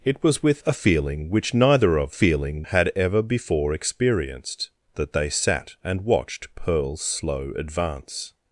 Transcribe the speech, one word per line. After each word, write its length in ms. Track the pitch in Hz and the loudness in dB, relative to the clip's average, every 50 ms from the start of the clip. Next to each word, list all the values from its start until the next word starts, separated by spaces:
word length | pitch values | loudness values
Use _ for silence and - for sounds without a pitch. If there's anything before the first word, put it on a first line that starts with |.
| _ | _
It 200 | 139 139 - - | -2 -2 2 2
was 180 | 160 139 - | 2 2 4
with 220 | - 151 143 - _ | 2 2 0 2 _
a 80 | 160 139 | -2 -2
feeling 560 | - - 107 85 76 71 71 71 76 76 80 | 2 2 4 4 4 2 -2 -4 -6 -6 0
which 240 | 95 110 - - - | 0 0 0 2 2
neither 440 | 117 123 139 143 131 113 90 80 | 4 6 6 6 6 6 4 4
of 180 | 76 71 - | 2 0 -2
feeling 560 | - - - 87 78 71 71 71 76 76 78 | 0 2 4 4 4 2 0 -4 -6 -8 -8
had 240 | - 98 90 87 90 - | 0 2 2 2 2 0
ever 240 | - 92 90 98 110 | 0 0 2 2 0
before 520 | 113 113 123 117 - - 85 76 73 73 76 | 0 0 -4 -4 -2 -2 0 0 0 -2 -2
experienced, 960 | 78 - - - _ 123 127 117 90 71 67 65 62 - - - - - - _ _ _ _ _ | -4 -6 -8 -4 _ 0 2 2 0 -2 -4 -8 -12 -12 -14 -10 -10 -12 -12 _ _ _ _ _
that 180 | - 76 71 - | -6 -6 -2 -2
they 160 | 80 76 73 | -2 -2 -2
sat 460 | - - - - 85 67 - - - _ _ | -2 -2 0 0 -2 -2 -4 -10 -20 _ _
and 180 | 87 92 95 98 | -6 -6 -4 0
watched 500 | 113 113 71 60 - - - - - _ | 2 0 0 0 -6 -14 -14 -14 -18 _
Pearl's 480 | - - - 85 78 69 69 73 78 | -8 -4 -2 0 0 -2 -4 -6 -8
slow 520 | - - - - - 78 69 67 67 69 - | -8 -8 -8 -6 -4 -4 -4 -4 -6 -8 -8
advance. 760 | - 78 76 78 87 85 82 71 69 - - - - - - _ _ _ _ | -8 -8 -6 -4 -4 -4 -4 -6 -10 -14 -14 -14 -14 -14 -14 _ _ _ _